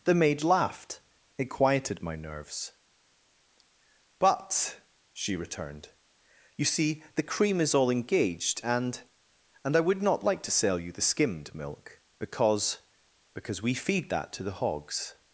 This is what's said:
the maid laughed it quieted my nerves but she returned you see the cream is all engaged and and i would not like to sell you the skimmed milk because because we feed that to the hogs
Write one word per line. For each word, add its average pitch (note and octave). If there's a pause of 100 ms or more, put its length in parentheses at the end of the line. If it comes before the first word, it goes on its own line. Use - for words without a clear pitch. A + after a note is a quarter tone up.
the F3+
maid D3+
laughed E3+ (360)
it B2+
quieted C3+
my E2
nerves D#2 (1400)
but - (340)
she -
returned D2+ (680)
you C#3+
see D#3 (120)
the D3+
cream G3+
is D3
all C3
engaged A#2+
and B2 (600)
and C#3+
i E3
would F#3+
not F#3+
like F#2+
to -
sell G2
you F2
the F#2
skimmed F2
milk D2 (180)
because G#2+ (560)
because F#2
we A#2+
feed F#3
that F2
to -
the F#2+
hogs - (180)